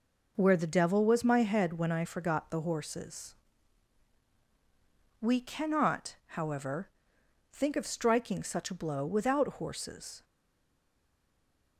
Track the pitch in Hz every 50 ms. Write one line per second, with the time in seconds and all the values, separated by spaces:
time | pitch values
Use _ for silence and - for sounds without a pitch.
0 | _ _ _ _ _ _ _ - 185 190 190 165 175 160 156 180 170 170 196 208
1 | 214 214 233 233 233 240 240 240 233 196 208 220 185 170 170 165 170 165 170 165
2 | 170 - - 185 165 175 160 151 - - 165 160 151 175 170 151 147 - - -
3 | - 170 - - - - - _ _ _ _ _ _ _ _ _ _ _ _ _
4 | _ _ _ _ _ _ _ _ _ _ _ _ _ _ _ _ _ _ _ _
5 | _ _ _ _ 220 220 254 247 247 - - - 311 311 302 311 254 180 151 -
6 | - - - _ _ _ - 170 160 156 147 139 139 135 139 165 196 - _ _
7 | _ _ _ _ _ _ _ _ _ _ - - 269 302 277 294 214 - - -
8 | - 233 226 240 240 - 202 165 - - - 170 - - 190 170 170 156 143 139
9 | 139 156 196 214 196 254 269 294 - - - - 165 - - - - - - -
10 | - - - - _ _ _ _ _ _ _ _ _ _ _ _ _ _ _ _
11 | _ _ _ _ _ _ _ _ _ _ _ _ _ _ _